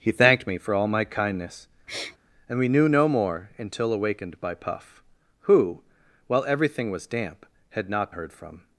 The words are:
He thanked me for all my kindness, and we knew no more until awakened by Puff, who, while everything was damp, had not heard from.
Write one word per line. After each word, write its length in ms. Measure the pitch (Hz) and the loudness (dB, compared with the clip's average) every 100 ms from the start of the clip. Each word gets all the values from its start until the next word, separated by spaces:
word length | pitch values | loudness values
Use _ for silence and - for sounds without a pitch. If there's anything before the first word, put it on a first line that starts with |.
He 100 | 113 | 0
thanked 360 | - 127 127 - | 6 6 6 -2
me 100 | 90 | -6
for 160 | - | -2
all 140 | 101 107 | 0 0
my 180 | 107 | -2
kindness, 600 | 107 - 104 95 87 - - _ - - - - _ _ - | -2 -2 -2 -2 -8 -14 -20 _ -14 -12 -12 -16 _ _ -6
and 120 | 120 | -2
we 100 | 127 | 2
knew 180 | 139 156 | 4 4
no 220 | 147 156 | 4 4
more 400 | 131 98 82 101 - | 2 0 -4 -10 -14
until 340 | 107 - 117 | -12 -4 -2
awakened 480 | 107 104 101 92 78 | 0 -2 -4 -10 -8
by 140 | 90 | -10
Puff, 480 | 87 - - - - _ _ _ _ | -8 -8 -10 -14 -20 _ _ _ _
who, 400 | - 196 92 85 _ _ _ _ _ | 4 4 4 -4 _ _ _ _ _
while 180 | 123 | -2
everything 460 | 139 143 151 - 113 | 0 0 0 -2 -6
was 160 | 90 - | -6 -6
damp, 400 | 117 92 - - _ _ | -6 -6 -10 -20 _ _
had 180 | - 95 | -8 -4
not 240 | 104 98 | -4 -4
heard 220 | 87 80 | -8 -12
from. 300 | - 82 82 _ | -14 -18 -18 _